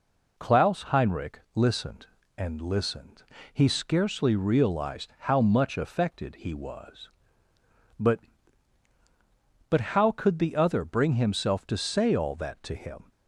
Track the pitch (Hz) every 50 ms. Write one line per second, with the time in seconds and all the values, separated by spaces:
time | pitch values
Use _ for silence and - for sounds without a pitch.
0 | _ _ _ _ _ _ _ _ - - 120 123 156 202 190 - - - - 135
1 | 127 104 87 73 69 73 - - _ _ _ 110 120 123 - - - 69 57 -
2 | - _ _ _ _ _ _ - 95 85 80 78 82 87 95 101 95 - - -
3 | 71 85 - - - _ - - - - _ - 139 127 - - - - 160 170
4 | 196 202 - - 151 127 110 101 95 101 110 139 135 104 85 76 71 71 69 -
5 | - _ _ _ - - 135 139 117 104 101 123 117 - - - 78 - - -
6 | 175 175 _ - - 64 - - - 90 78 71 69 67 60 - - - - -
7 | - - _ _ _ _ _ _ _ _ _ _ _ _ _ _ _ _ _ -
8 | 104 117 113 - - _ _ _ _ _ _ _ _ _ _ _ _ _ _ _
9 | _ _ _ _ _ _ _ _ _ _ _ _ _ _ 160 151 110 - - 196
10 | 214 226 220 - - 202 175 160 170 160 - 147 160 175 - 110 80 80 - 113
11 | 139 165 131 117 123 107 101 - - 110 98 98 - - 113 - - - - 202
12 | 226 240 170 104 80 71 73 80 78 71 - _ - - 85 - - 87 - -
13 | - _ _ _ _